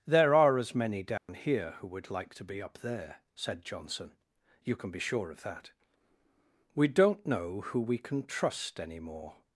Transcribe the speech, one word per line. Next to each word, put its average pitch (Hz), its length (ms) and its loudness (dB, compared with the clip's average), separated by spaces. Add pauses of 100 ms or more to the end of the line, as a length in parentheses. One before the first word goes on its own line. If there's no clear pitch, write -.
"There 151 260 6
are 147 240 8
as 120 160 -2
many 110 300 0
down 101 320 -6
here 104 380 -2
who - 120 -12
would 92 240 -10
like 92 260 -6
to - 80 -14
be 98 160 -10
up 98 200 -12
there," 107 400 -8 (160)
said 85 260 -6
Johnson. - 520 -10 (500)
"You 120 120 -2
can 104 140 -8
be 87 80 -8
sure 95 320 -4
of 78 140 -16
that. - 300 -12 (1000)
We 147 140 4
don't 190 400 4
know 95 340 -2
who - 180 -2
we 117 200 0
can 139 240 -4
trust - 560 -4
any 82 200 -10
more. 80 360 -12 (200)